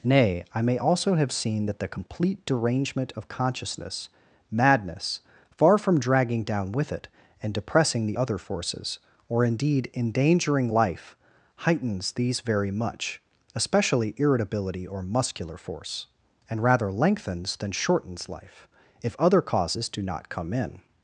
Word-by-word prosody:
Nay, 120 -9 +4
I 110 - 0
may 125 +1 +2
also 175 +8 +3
have 145 -6 +2
seen 110 -4 -1
that 105 0 -4
the 95 - -3
complete 180 - -4
derangement 130 +1 0
of 110 - -9
consciousness, 130 0 -4 0.4
madness, 115 -6 +3 0.3
far 175 +8 +7
from 190 -6 +3
dragging 125 -3 +2
down 100 -3 -3
with 145 +6 -2
it - - -9 0.3
and 105 -1 -3
depressing 120 0 +2
the 105 +2 -3
other 120 -4 -1
forces, - - -5 0.3
or 120 +1 +2
indeed 125 +3 +1
endangering 135 +1 +3
life, 115 -1 +1 0.4
heightens 120 - 0
these 125 +1 -1
very 100 -4 0
much, 110 +4 -4 0.3
especially 120 - +2
irritability 105 -9 0
or 95 +2 -8
muscular 95 -5 -3
force, - - -8 0.4
and 110 -1 -3
rather 120 -4 +4
lengthens 95 - 0
than 105 -1 -6
shortens 90 - -1
life, - - -15 0.3
if - - -4
other - - +6
causes 115 0 -1
do 105 - -6
not 90 -7 -6
come - - -6
in. - - -4
120 Hz, 145 wpm, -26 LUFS, 105-135 Hz, 0.4 s, far